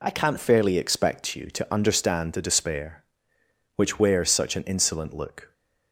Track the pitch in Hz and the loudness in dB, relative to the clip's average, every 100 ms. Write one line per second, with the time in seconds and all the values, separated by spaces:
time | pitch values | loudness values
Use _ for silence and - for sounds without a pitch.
0 | 151 - 151 117 - 113 101 87 - - | -4 0 0 0 4 4 6 2 0 0
1 | 82 - - - - - - 107 104 - | 0 -2 -10 -10 -10 -8 -4 2 2 2
2 | 104 87 82 92 90 - 87 73 76 82 | 0 0 -2 -4 0 0 0 -6 -8 -14
3 | _ _ _ _ _ _ _ - 98 - | _ _ _ _ _ _ _ -2 -2 2
4 | 104 92 85 - 69 95 90 92 - 80 | 4 4 2 0 0 -4 -4 -2 0 -2
5 | 78 76 73 - - _ _ _ _ | -8 -8 -10 -12 -20 _ _ _ _